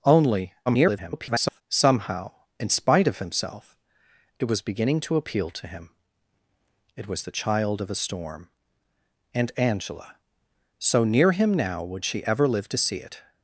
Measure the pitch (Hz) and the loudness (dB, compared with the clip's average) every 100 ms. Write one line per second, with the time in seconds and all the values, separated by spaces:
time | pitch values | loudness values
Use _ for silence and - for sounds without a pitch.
0 | 139 160 147 101 92 _ 123 120 175 202 | 8 6 6 2 -4 _ 0 4 4 2
1 | 85 82 - 117 - _ _ - 139 127 | -6 -10 -4 -2 -2 _ _ 2 4 2
2 | 98 90 92 _ _ _ 107 - - 151 | -2 -8 -8 _ _ _ -4 -2 4 4
3 | 170 95 87 - - 104 _ _ _ _ | 4 -2 -6 -6 -8 -12 _ _ _ _
4 | _ _ _ _ 117 110 - 101 113 156 | _ _ _ _ -2 -2 -2 -2 0 0
5 | - 160 - 107 82 - 85 85 82 _ | 0 -2 0 -4 -4 -8 -12 -14 -16 _
6 | _ _ _ _ _ _ _ _ _ - | _ _ _ _ _ _ _ _ _ -14
7 | 98 90 - - - 107 104 104 98 98 | -8 -8 -8 -6 -2 0 0 -4 -6 -6
8 | - 92 80 78 85 _ _ _ _ _ | -6 -8 -8 -12 -16 _ _ _ _ _
9 | _ _ _ 123 120 - 123 101 - 80 | _ _ _ -2 -2 0 0 0 -6 -12
10 | - - _ _ _ _ _ _ - 123 | -14 -20 _ _ _ _ _ _ 0 2
11 | 110 117 180 180 214 190 95 87 87 92 | 4 4 4 4 2 2 -2 -4 -8 -6
12 | - 104 - 110 143 107 - 120 - 92 | -6 -4 -2 2 2 2 -2 -4 -4 -6
13 | 65 - _ _ | -10 -18 _ _